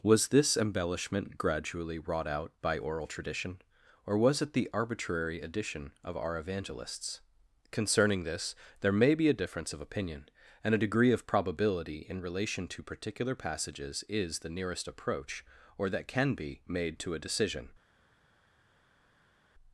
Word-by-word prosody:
Was 110 +1 +8
this 140 +2 +7
embellishment 90 -5 -1
gradually 85 -1 -1
wrought 80 +1 -2
out 75 +1 -3
by - - 0
oral 80 -1 -4
tradition, 90 +4 -5 0.4
or 100 - +1
was 130 +7 +6
it 150 -1 -2
the 130 - +2
arbitrary 90 -7 -1
addition 80 -5 -5
of - - -7
our 85 0 -2
Evangelists? 95 +4 -6 0.5
Concerning 100 -3 +4
this, 85 - -3 0.2
there 100 - +4
may 120 +9 +8
be 160 -1 +5
a - - +7
difference 95 -8 -4
of - - -10
opinion, 85 -8 -6 0.4
and 110 - +3
a 110 - +6
degree 115 +3 +6
of 110 - +1
probability 85 -7 +1
in 95 - -5
relation 95 +1 -3
to - - -8
particular 120 +4 -4
passages 70 - -4
is 95 -7 -1
the 80 - -10
nearest 90 +1 -4
approach - - -5 0.3
or - - 0
that - - -3
can 130 +1 +3
be 75 - -8
made 85 -2 -2
to - - -4
a - - -4
decision. - - 0
95 Hz, 150 wpm, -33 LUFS, 80-110 Hz, 0.5 s, Was